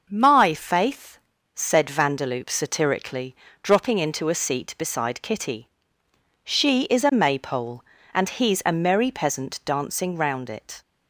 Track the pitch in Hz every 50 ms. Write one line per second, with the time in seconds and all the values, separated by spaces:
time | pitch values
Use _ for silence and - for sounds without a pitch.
0 | _ _ 196 208 247 277 294 262 220 175 156 - - - 180 175 196 262 277 -
1 | - - - _ _ _ _ _ _ _ _ - - - - 160 147 - 139 156
2 | 147 143 143 135 143 127 123 123 - - - - 151 - - - 156 143 135 -
3 | - - - 127 127 131 - _ - - - _ - - 202 190 - - 233 196
4 | 160 156 151 - 165 156 170 - - - 135 127 - - - - - - - 127
5 | 117 120 123 - - - 220 202 - - 120 107 117 _ _ _ _ _ _ _
6 | _ _ _ _ _ _ _ _ _ - - - - 294 262 254 269 - - 254
7 | 269 285 277 233 170 143 139 135 - - 143 127 120 117 120 123 _ _ _ _
8 | _ - - 185 190 185 - - 254 220 190 - - - 165 165 170 180 185 208
9 | 247 262 - - 156 143 - - 131 139 - - _ - 143 143 143 - - -
10 | 185 180 180 165 156 143 135 127 127 120 110 107 _ - - - _ _ _ _
11 | _